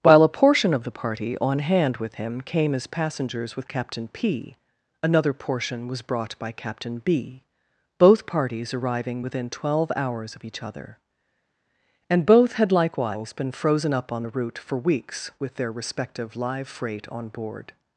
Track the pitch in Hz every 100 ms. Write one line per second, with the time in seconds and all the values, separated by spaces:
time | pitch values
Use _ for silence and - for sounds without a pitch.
0 | 165 156 156 - 277 294 196 135 120 -
1 | 117 110 107 - 131 139 147 190 143 120
2 | 110 - 110 123 - 170 151 131 - -
3 | 156 - 127 117 117 - - 135 120 -
4 | 113 - 226 127 - - _ _ _ _
5 | 160 165 151 135 - 127 - 120 123 127
6 | - 120 110 - 113 - 113 110 120 120
7 | 180 156 117 131 _ _ _ _ _ _
8 | 180 220 - 165 131 113 117 127 127 120
9 | 123 123 123 135 120 - 147 151 160 -
10 | 135 117 110 - 113 - 110 - - 110
11 | _ _ _ _ _ _ _ _ _ _
12 | _ 175 156 226 240 - 208 185 165 -
13 | 113 104 110 - 135 - 156 151 151 135
14 | - 117 117 123 120 - - 131 143 135
15 | - - - _ 131 - 120 113 - -
16 | 127 - 113 117 123 135 135 - 120 107
17 | - 120 113 117 110 107 - _ _